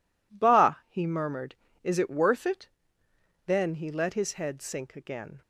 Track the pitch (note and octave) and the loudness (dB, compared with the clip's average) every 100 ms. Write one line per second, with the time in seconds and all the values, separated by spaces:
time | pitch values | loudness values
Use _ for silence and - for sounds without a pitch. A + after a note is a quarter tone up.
0 | _ _ _ G#3 A3+ A#3 D#3 - _ F#3+ | _ _ _ 2 6 8 6 2 _ -4
1 | E3 E3 D3+ C3+ C3 - _ _ E3+ F3+ | -2 -2 -4 -6 -10 -16 _ _ -4 -2
2 | - C#3+ F3 A#3+ F4+ F#4+ - _ _ _ | -2 2 2 2 -2 -6 -12 _ _ _
3 | _ _ _ _ - F#3+ F3+ D#3+ D#3 D3+ | _ _ _ _ -4 -2 -2 -6 -8 -4
4 | F3 G#3+ G3 - D#3 C#3 - D3 C3 C#3+ | -4 -2 -6 -6 -8 -8 -10 -10 -10 -16
5 | - B2+ G#2 C#3+ | -12 -12 -12 -18